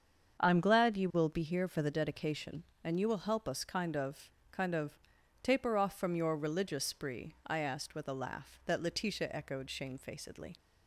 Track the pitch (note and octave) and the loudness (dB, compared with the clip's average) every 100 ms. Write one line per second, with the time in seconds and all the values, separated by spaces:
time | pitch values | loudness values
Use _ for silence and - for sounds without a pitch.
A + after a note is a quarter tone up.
0 | _ _ _ - F3+ F3 F#3 A3+ A#3 G3 | _ _ _ 2 6 6 8 6 6 4
1 | F#3 E3+ D#3 E3 D#3 F3+ F3+ - D3 D3+ | 2 4 2 2 -2 0 0 0 0 0
2 | D3+ - D#3 D3+ - - - _ E3 E3+ | -2 -2 -4 -4 -6 -10 -12 _ -2 0
3 | G#3+ G#3+ G#3 A3 D3 C3 - F#3 F3 D3 | 0 0 0 -2 -2 -6 -4 -2 -2 -2
4 | C3+ C#3 - _ - - F#3 E3 D3 - | -2 -6 -20 _ -14 -4 0 0 -2 -8
5 | _ _ _ _ - C4 B3 G#3+ G3 - | _ _ _ _ 2 4 4 2 2 0
6 | F#3 E3+ D#3+ D#3 D3+ E3 G3 C#3+ - - | -2 2 2 0 0 0 -2 -2 -4 -4
7 | C#3+ B2 D3+ - - D#3+ C#3+ C#3 - D#3 | -6 -6 -10 -14 -4 -2 -2 -4 -6 -8
8 | C#3+ C3 B2+ - - - - E3 E3+ - | -6 -4 -4 -6 -12 -10 -2 0 0 -2
9 | G#3+ - - D#3 - C3+ C3+ - C3+ C3 | -4 -2 -4 -4 -6 -8 -6 -8 -8 -8
10 | - - - - - E3+ _ _ | -10 -10 -12 -12 -14 -14 _ _